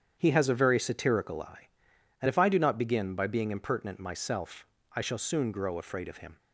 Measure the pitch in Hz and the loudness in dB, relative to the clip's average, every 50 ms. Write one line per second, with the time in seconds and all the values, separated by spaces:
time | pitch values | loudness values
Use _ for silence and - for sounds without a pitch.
0 | _ _ _ _ - 165 135 160 143 131 123 120 135 127 127 117 - - 117 - | _ _ _ _ 2 4 4 4 4 4 4 4 6 6 6 4 2 -2 -4 0
1 | - 135 120 101 - - 82 78 73 - - - - _ _ _ _ _ _ _ | 2 2 2 2 0 -4 -8 -8 -8 -10 -14 -20 -20 _ _ _ _ _ _ _
2 | _ _ _ _ - 135 - 175 180 202 196 185 156 143 110 113 123 113 120 110 | _ _ _ _ -2 0 4 4 4 6 6 4 4 4 2 0 0 0 0 0
3 | 101 95 92 92 98 104 107 113 110 107 104 101 - - 131 113 - 101 92 - | 0 -2 -2 -2 -2 0 0 0 0 0 -4 -4 -2 -4 -4 -2 -4 -8 -10 -8
4 | 95 90 87 - - - 123 98 82 - - - - _ _ _ _ _ - 120 | -8 -8 -8 -8 -4 -4 -4 -4 -4 -8 -12 -20 -20 _ _ _ _ _ -6 -6
5 | 110 - 120 104 - - 170 160 131 113 98 101 98 95 87 85 87 - - 92 | -4 -4 -6 -6 -4 -4 -2 -2 -2 -2 -2 -4 -4 -4 -4 -6 -8 -8 -10 -8
6 | 90 - 80 - - 82 85 _ _ _ | -8 -10 -12 -14 -16 -18 -18 _ _ _